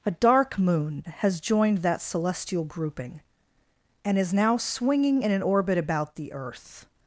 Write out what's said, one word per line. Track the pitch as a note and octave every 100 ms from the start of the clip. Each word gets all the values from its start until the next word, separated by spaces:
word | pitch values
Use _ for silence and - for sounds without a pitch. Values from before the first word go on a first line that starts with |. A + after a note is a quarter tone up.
A | -
dark | F3 A#3 C4 C4+ -
moon | F#3 E3 D3+ C#3+ E3 -
has | G3+ F3
joined | - G#3+ G#3+ G3
that | E3+ F3
celestial | - E3+ F3 F3+ - F3+
grouping, | D#3 E3+ D#3 - B2+ D3+ _ _ _ _ _ _ _ _
and | G3+ G3
is | F3+
now | G3 G#3+ A#3
swinging | - - B3 C#4+ C#4 C4+
in | G#3+
an | G3
orbit | F#3+ G3 F#3 F3
about | D#3 D#3 D3+ -
the | D3
earth. | C#3 B2 - - - - _